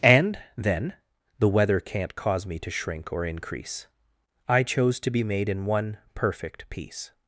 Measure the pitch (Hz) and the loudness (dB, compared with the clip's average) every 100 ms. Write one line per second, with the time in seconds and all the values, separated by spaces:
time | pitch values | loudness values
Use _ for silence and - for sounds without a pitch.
0 | 127 127 196 208 - - 101 82 151 - | 8 6 4 -4 -12 -4 0 0 -4 -10
1 | _ _ _ _ 107 101 104 95 - 104 | _ _ _ _ 4 6 4 2 0 -6
2 | 90 - 110 95 95 82 - - - 80 | -6 -4 -2 -2 -2 -8 -6 -6 -6 -8
3 | - 85 85 82 - 64 - - - _ | -6 -4 -4 -6 -8 -10 -8 -14 -14 _
4 | _ _ _ _ - 123 127 - 123 123 | _ _ _ _ 0 2 2 2 2 2
5 | - 120 110 98 101 95 98 104 107 107 | -2 -2 0 0 0 -2 0 0 -2 -8
6 | _ - 107 - 80 - - - 71 - | _ -2 -2 -2 -10 -12 -12 -12 -10 -14
7 | - _ | -16 _